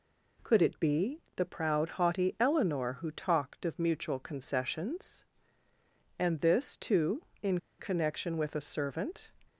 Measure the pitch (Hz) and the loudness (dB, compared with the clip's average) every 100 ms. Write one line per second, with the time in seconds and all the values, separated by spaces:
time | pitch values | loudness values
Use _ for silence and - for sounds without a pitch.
0 | _ _ _ _ - 226 170 - 151 147 | _ _ _ _ 2 4 4 2 0 2
1 | 214 311 _ - 180 - 160 151 160 - | 0 -4 _ -4 -4 -2 0 0 0 2
2 | 175 170 185 - 247 320 196 143 123 131 | 0 2 -2 2 2 2 2 0 -2 -4
3 | 165 - - 165 131 - 170 - 170 156 | -8 -6 2 2 0 -6 -6 -2 -2 0
4 | - 131 - 143 - 135 127 - 196 349 | -2 -6 -6 -8 -2 -2 -2 -4 -4 -6
5 | - - _ _ _ _ _ _ _ _ | -10 -16 _ _ _ _ _ _ _ _
6 | _ - 175 156 165 196 - - - 190 | _ -2 -2 2 4 4 2 -8 2 2
7 | 156 254 _ _ 196 180 _ _ - 175 | 2 -2 _ _ -2 -2 _ _ -4 0
8 | 156 - 175 165 151 151 - - 143 160 | 0 -2 -4 -2 -2 -2 -4 -4 -2 -2
9 | 240 - - _ - | -6 -8 -18 _ -20